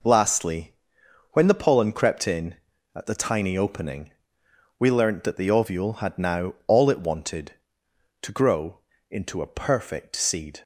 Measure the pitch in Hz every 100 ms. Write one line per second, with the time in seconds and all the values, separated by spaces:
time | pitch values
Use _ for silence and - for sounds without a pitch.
0 | 117 113 104 - 90 82 80 _ _ _
1 | _ _ _ 156 180 196 - 127 107 107
2 | 117 - - 85 82 - _ _ _ -
3 | - 107 - 110 95 92 101 - 76 69
4 | 76 _ _ _ _ _ _ _ 127 120
5 | 110 92 - - 95 110 110 90 101 107
6 | 98 - 90 87 92 - - 113 139 -
7 | 85 80 - 82 73 _ _ _ _ _
8 | _ _ - - 131 85 80 - _ _
9 | _ 104 90 92 76 - - 127 - 73
10 | - - - 85 76 -